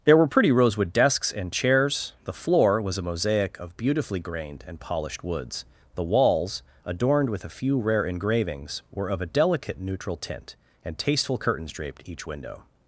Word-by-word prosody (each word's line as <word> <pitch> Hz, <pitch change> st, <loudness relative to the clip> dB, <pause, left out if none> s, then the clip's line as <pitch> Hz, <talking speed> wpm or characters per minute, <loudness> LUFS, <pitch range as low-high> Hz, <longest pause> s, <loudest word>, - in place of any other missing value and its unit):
There 150 Hz, +1 st, +10 dB
were 165 Hz, -, +8 dB
pretty 140 Hz, -1 st, +5 dB
rosewood 110 Hz, -7 st, +4 dB
desks 135 Hz, +9 st, +4 dB
and 90 Hz, -4 st, -7 dB
chairs, 135 Hz, -, +2 dB
the -, -, -7 dB
floor 100 Hz, +3 st, +3 dB
was 100 Hz, -2 st, -3 dB
a 95 Hz, -, -4 dB
mosaic 95 Hz, +3 st, -1 dB
of 90 Hz, 0 st, -13 dB
beautifully 130 Hz, -6 st, -1 dB
grained 80 Hz, -5 st, -9 dB
and 85 Hz, -, -13 dB
polished -, -, -6 dB
woods, -, -, -5 dB, 0.3 s
the -, -, -4 dB
walls, 65 Hz, 0 st, +2 dB, 0.2 s
adorned 130 Hz, +10 st, +1 dB
with 105 Hz, -3 st, -6 dB
a -, -, -10 dB
few 135 Hz, +1 st, -1 dB
rare 110 Hz, -2 st, +1 dB
engravings, 90 Hz, -5 st, -2 dB
were 100 Hz, -1 st, -5 dB
of 95 Hz, -2 st, -2 dB
a 90 Hz, -, -3 dB
delicate 155 Hz, -, +1 dB
neutral 95 Hz, -1 st, -6 dB
tint, -, -, -10 dB, 0.3 s
and 80 Hz, -, -8 dB
tasteful 140 Hz, -2 st, +1 dB
curtains 80 Hz, -, -3 dB
draped -, -, -10 dB
each -, -, -10 dB
window. 70 Hz, -4 st, -11 dB
100 Hz, 175 wpm, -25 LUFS, 85-130 Hz, 0.3 s, There